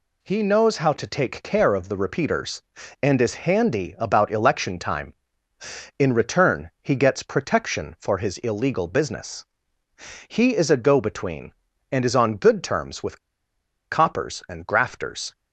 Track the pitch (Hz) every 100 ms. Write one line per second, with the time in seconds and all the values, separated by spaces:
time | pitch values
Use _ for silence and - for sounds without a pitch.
0 | _ _ - 202 202 208 226 208 156 139
1 | - - 127 - - 208 165 98 92 98
2 | 95 - 156 80 - - _ - - -
3 | 143 135 120 - 165 202 240 110 85 -
4 | 110 110 104 107 117 151 - 87 - 76
5 | 71 _ _ _ _ _ - - - _
6 | 139 117 113 180 175 82 82 _ - 135
7 | 131 - - 147 - 226 - - 73 -
8 | - 95 104 87 117 104 135 98 87 117
9 | 156 101 - - _ _ _ _ _ _
10 | - - - - 254 233 151 143 135 139
11 | 101 - 98 76 64 _ _ _ _ 139
12 | 123 123 113 107 208 214 - 87 69 -
13 | 101 - _ _ _ _ _ _ _ -
14 | 160 - 60 - - 85 85 107 123 -
15 | - - - _ _